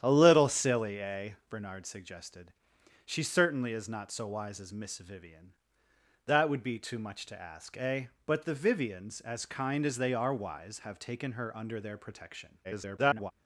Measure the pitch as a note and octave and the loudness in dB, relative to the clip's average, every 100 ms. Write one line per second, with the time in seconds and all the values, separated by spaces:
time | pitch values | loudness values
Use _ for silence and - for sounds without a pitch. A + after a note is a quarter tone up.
0 | A#2+ C#3+ E3 D#3 C#3 - C3+ A#2+ G#2+ G2+ | 8 10 12 10 8 4 2 2 0 -4
1 | G2 G2 G#2 G2+ _ A2 G2+ F#2+ F2+ G2+ | -6 -6 -8 -12 _ -10 -8 -10 -12 -14
2 | F2 F2 - F2+ F2 _ _ _ _ _ | -14 -14 -14 -16 -20 _ _ _ _ _
3 | - - D3+ F3+ E3+ C#3+ B2 A2+ G#2 A2 | -8 -4 2 4 4 4 -2 -4 -4 -8
4 | G2+ - G#2+ G#2+ G#2 G2+ F#2 G#2 G2+ - | -8 -8 -6 -6 -6 -10 -10 -10 -10 -10
5 | F2+ F#2+ E2+ D#2+ F2+ _ _ _ _ _ | -12 -14 -16 -20 -20 _ _ _ _ _
6 | _ _ - D3 D#3 C#3 B2 A2+ - A#2 | _ _ 2 4 4 0 -2 -6 -6 -6
7 | G#2+ G2 - G2 F2 D#2+ - - C3 C3+ | -6 -10 -12 -12 -12 -12 -14 -4 -2 -2
8 | B2+ _ - D#3 E3 C#3 F#3 A3 A#2+ F#2 | -6 _ -2 0 0 0 2 2 -2 -4
9 | G2+ - A2+ A#2 - - C3+ C#3+ D3 A#2+ | -12 -12 -8 -8 -8 -4 0 2 0 0
10 | B2+ B2 B2+ C3 F#2+ D2+ F2 G#2+ A2 G2+ | 0 2 0 0 -4 -8 -12 -12 -12 -10
11 | - A#2+ C3+ A#2 A2+ A2 A2+ A2+ G#2 G#2 | -8 -6 -6 -6 -8 -6 -8 -6 -8 -10
12 | - - E2+ - - - F#2 G#2 G2 G2 | -12 -16 -16 -16 -18 -14 -8 -8 -8 2
13 | C#3 A#2 G2 _ | 2 2 -4 _